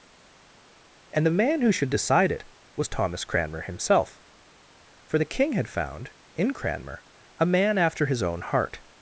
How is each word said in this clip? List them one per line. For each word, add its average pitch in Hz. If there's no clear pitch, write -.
And 156
the 170
man 285
who 226
should 135
decide 147
it -
was 139
Thomas 87
Cranmer 80
himself. -
For -
the 151
king 285
had 143
found, 78
in 214
Cranmer, 78
a 165
man 196
after 160
his 123
own 85
heart. -